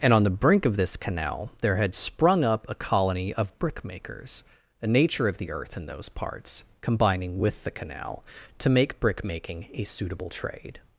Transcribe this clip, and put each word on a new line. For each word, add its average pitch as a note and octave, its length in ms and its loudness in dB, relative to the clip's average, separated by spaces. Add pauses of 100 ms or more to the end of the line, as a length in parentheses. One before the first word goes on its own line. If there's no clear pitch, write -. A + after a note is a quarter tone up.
And B2 120 8
on G#2+ 80 8
the G#2 80 4
brink D3+ 340 4
of G#2+ 120 4
this F#2 200 2
canal E2 540 -4 (100)
there G2+ 140 2
had G2 180 0
sprung F3 500 2
up A2+ 240 0
a A#2+ 60 -6
colony F#2+ 600 0
of G#2 260 -4
brickmakers, - 840 -8 (360)
the A2 80 -2
nature C3 400 4
of F#2+ 80 0
the D#2+ 160 -8
earth D2+ 240 -8
in D#2+ 120 -8
those C#2+ 200 -10
parts - 560 -6 (160)
combining F#2+ 580 0
with G2+ 280 0
the - 40 -4
canal - 540 -10 (360)
to C#3 100 2
make C3 320 2
brickmaking F2+ 720 -4
a G#2 100 -4
suitable F2 460 -6
trade. - 500 -10 (180)